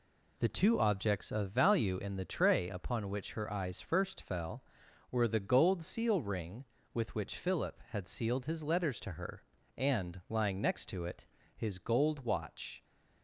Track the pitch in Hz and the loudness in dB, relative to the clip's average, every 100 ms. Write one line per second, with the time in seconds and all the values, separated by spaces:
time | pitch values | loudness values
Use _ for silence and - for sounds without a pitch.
0 | _ _ _ _ 113 - 214 233 107 98 | _ _ _ _ -2 4 4 6 4 4
1 | 110 101 - 110 98 110 165 196 104 92 | 2 0 0 -2 0 2 4 4 2 0
2 | 101 98 92 - 190 143 90 95 - 117 | -2 -4 -4 2 4 4 0 -4 -2 -2
3 | 101 101 - - 104 101 92 90 - 175 | 0 -4 -4 -6 -2 -2 -2 -4 0 0
4 | 196 - - 90 82 120 - - - - | 0 -6 -6 -4 -4 -8 -12 -20 -20 -20
5 | - 123 117 107 98 127 170 185 160 - | -6 0 2 2 4 4 4 2 -2 -2
6 | 233 196 104 92 82 107 - _ _ 120 | 0 0 0 -2 -4 -10 -12 _ _ -4
7 | 113 110 98 - 180 175 90 - - 104 | -2 -2 -4 -4 -2 0 -2 -6 -6 -6
8 | 90 - 113 127 131 165 151 175 170 117 | -4 -2 0 0 -2 -4 0 0 0 -2
9 | - 82 - 98 _ _ _ - 135 117 | -6 -6 -6 -8 _ _ _ -2 2 2
10 | 90 87 - 110 104 95 135 - - 92 | 0 -6 -2 0 2 2 0 -2 -4 -2
11 | 85 - - _ _ - 110 92 - 120 | -4 -6 -16 _ _ -6 -4 -4 0 2
12 | 151 147 123 90 78 - - - _ _ | 2 0 0 -2 -2 -10 -12 -12 _ _
13 | _ _ | _ _